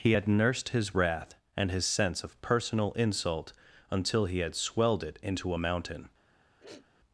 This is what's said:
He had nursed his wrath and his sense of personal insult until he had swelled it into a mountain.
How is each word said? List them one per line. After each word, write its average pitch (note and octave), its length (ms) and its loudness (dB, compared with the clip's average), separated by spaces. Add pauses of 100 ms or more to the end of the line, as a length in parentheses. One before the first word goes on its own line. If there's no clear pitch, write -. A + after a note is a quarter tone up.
He A2+ 120 6
had G#2 180 4
nursed A2 400 4
his G#2+ 260 -2
wrath E2+ 400 0 (220)
and F#2+ 160 0
his F#2 160 0
sense F#2 360 0
of - 200 -14
personal A2 480 0
insult F#2 640 -2 (360)
until G2+ 360 0
he F2+ 200 0
had D#2+ 80 -6
swelled A2+ 500 0
it D#2 200 -8
into F#2 320 -2
a E2+ 40 -2
mountain. E2+ 520 -4 (1040)